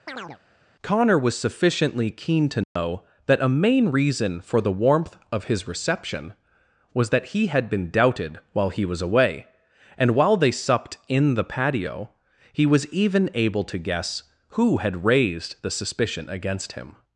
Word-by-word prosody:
Connor 210 -4 +4
was 120 -3 0
sufficiently 120 -2 0
keen 155 +2 0
to 120 - -2
know 85 -1 -5 0.2
that 135 0 +5
a 130 - +2
main 220 - +4
reason 135 - 0
for 115 +6 0
the 105 -2 0
warmth 135 - +2
of 110 -2 -4
his 105 -8 -3
reception 85 - -4 0.6
was 120 -3 0
that 130 - +2
he 215 +2 0
had 130 - 0
been 95 -5 -3
doubted 115 -8 +1
while 100 -2 0
he 100 +2 -3
was 90 -2 -5
away, - - +2 0.5
and 125 -2 +3
while 195 - +5
they 140 - +3
supped - - -1
in 135 +1 +3
the 105 -4 0
patio 130 +5 -3 0.4
he 150 - +2
was 145 0 +3
even 195 0 +2
able 110 -3 0
to 95 - -7
guess 80 -3 -4 0.3
who 230 +1 +2
had 95 -4 -4
raised 110 -8 +2
the - - -5
suspicion - - -3
against 95 +1 -6
him. - - -14
120 Hz, 160 wpm, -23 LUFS, 100-150 Hz, 0.6 s, that